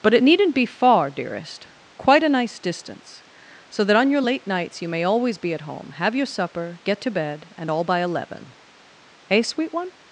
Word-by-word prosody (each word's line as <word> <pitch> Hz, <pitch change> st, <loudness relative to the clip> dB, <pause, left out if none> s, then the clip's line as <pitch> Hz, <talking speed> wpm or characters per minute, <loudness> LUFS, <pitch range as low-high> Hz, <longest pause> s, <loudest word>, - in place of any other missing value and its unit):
"But 215 Hz, +1 st, +4 dB
it 240 Hz, 0 st, +6 dB
needn't 340 Hz, +3 st, +6 dB
be 255 Hz, -2 st, +4 dB
far, 250 Hz, 0 st, +3 dB
dearest. -, -, -10 dB, 0.3 s
Quite 285 Hz, +3 st, +6 dB
a 315 Hz, -, +3 dB
nice 250 Hz, -6 st, 0 dB
distance; 175 Hz, -2 st, -10 dB, 0.5 s
so 215 Hz, -, -1 dB
that 210 Hz, 0 st, +4 dB
on 245 Hz, +5 st, +5 dB
your 285 Hz, 0 st, +2 dB
late 250 Hz, -4 st, -1 dB
nights 180 Hz, -4 st, -4 dB
you 175 Hz, -, -7 dB
may 165 Hz, 0 st, -3 dB
always 225 Hz, +4 st, +1 dB
be 170 Hz, 0 st, -4 dB
at 155 Hz, -, -7 dB
home, 150 Hz, -2 st, -13 dB
have 215 Hz, +8 st, 0 dB
your 275 Hz, +1 st, 0 dB
supper, 175 Hz, -5 st, -6 dB
get 200 Hz, +1 st, -1 dB
to 255 Hz, -, -3 dB
bed, 150 Hz, -3 st, -5 dB
and 160 Hz, -2 st, -7 dB
all 160 Hz, +2 st, -1 dB
by 175 Hz, 0 st, 0 dB
eleven. 175 Hz, -1 st, -7 dB, 0.8 s
Eh, 215 Hz, +3 st, +6 dB
sweet 320 Hz, +8 st, -4 dB
one?" 350 Hz, +2 st, -5 dB
210 Hz, 210 wpm, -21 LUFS, 175-260 Hz, 0.8 s, it